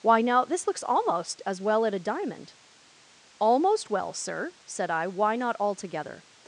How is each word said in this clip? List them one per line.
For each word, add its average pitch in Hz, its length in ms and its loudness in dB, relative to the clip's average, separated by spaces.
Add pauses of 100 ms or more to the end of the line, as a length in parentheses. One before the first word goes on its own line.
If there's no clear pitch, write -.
Why, 226 200 6
now, 247 240 4
this 339 220 -2
looks - 160 -2
almost 240 600 0
as 190 160 -6
well 214 240 2
at 214 80 0
a 196 60 -4
diamond." 214 560 -6 (840)
"Almost 302 500 4
well, 170 240 -2
Sir!" 190 520 -8
said 175 260 -4
I, 165 160 0
"Why 208 300 0
not 240 220 -4
altogether? 190 680 -6 (240)